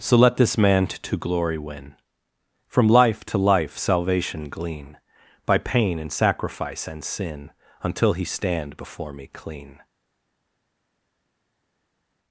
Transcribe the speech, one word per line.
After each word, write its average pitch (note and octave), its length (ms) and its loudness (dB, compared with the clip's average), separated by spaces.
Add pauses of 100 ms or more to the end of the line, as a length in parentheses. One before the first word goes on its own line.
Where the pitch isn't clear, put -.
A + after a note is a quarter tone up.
"So - 140 4
let A#2+ 200 6
this A#2+ 200 4
man G2 300 4
to - 280 -6
glory E2+ 440 -4
win; D2 360 -12 (720)
From A#2 200 4
life A#2 380 6
to - 120 -4
life F#2+ 400 2
salvation F2 720 -2
glean; D2+ 480 -10 (480)
By G2 140 4
pain G2 400 0
and D#2 120 -8
sacrifice - 760 -4
and D#2 160 -12
sin, D2+ 480 -8 (320)
Until F#2 300 0
he F2 120 -4
stand D#2+ 540 -4
before - 340 -12
Me C#2 140 -14
clean. C#2 540 -16 (2500)